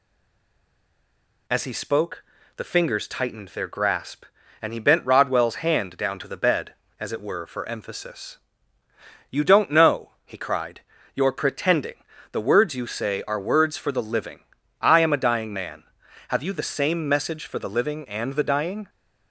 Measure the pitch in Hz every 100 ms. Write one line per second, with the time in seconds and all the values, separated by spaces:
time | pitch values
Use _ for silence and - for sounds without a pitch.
0 | _ _ _ _ _ _ _ _ _ _
1 | _ _ _ _ _ 123 135 110 - 143
2 | 165 - _ _ _ - 104 175 165 107
3 | - - 127 117 95 - 92 - 101 87
4 | - - - _ _ - 110 113 117 165
5 | 127 131 135 127 117 - 165 147 95 90
6 | 101 98 95 95 123 98 85 _ _ _
7 | 107 113 101 90 85 104 - 113 - -
8 | 90 - - - _ _ _ _ _ _
9 | - - _ 135 147 202 202 151 160 92
10 | - _ _ - - 92 82 90 _ _
11 | - - 135 131 139 - 185 165 85 -
12 | _ - - 110 110 180 202 127 120 -
13 | 104 98 - 107 98 151 156 - 147 127
14 | 110 113 87 73 _ _ _ _ 120 165
15 | 160 143 127 117 110 101 87 76 _ _
16 | _ - - 123 156 196 - - 147 170
17 | 151 143 - 156 - 113 101 110 135 151
18 | 131 104 123 139 139 143 165 214 202 _
19 | _ _ _